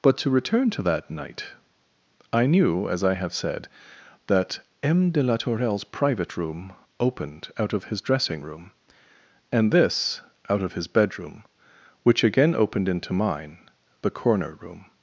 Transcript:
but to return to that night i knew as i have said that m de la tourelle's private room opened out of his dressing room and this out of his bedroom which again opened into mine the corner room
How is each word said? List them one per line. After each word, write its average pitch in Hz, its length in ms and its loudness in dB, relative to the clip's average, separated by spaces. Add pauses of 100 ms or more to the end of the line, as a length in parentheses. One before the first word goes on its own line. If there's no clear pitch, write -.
but 135 180 4
to - 100 -2
return 208 420 2
to - 100 -4
that 85 300 -2
night - 340 -10 (880)
i 117 140 2
knew 104 420 2
as 90 140 -2
i 95 100 4
have 92 200 -4
said - 340 -6 (600)
that 95 320 2 (220)
m 175 300 2
de 156 100 2
la 123 160 2
tourelle's 113 500 -2
private 120 520 -2
room 85 380 -6 (260)
opened 80 480 -4 (100)
out 107 140 -2
of 101 120 -2
his 104 160 -6
dressing 87 440 -2
room 78 300 -14 (800)
and 110 200 2
this - 480 2 (300)
out 104 120 2
of 92 120 -4
his 85 140 -6
bedroom 95 560 0 (580)
which 120 220 4
again 139 300 4
opened 107 340 0
into 90 260 -2
mine 82 580 -4 (320)
the 101 80 0
corner 90 460 0
room 87 300 -16 (160)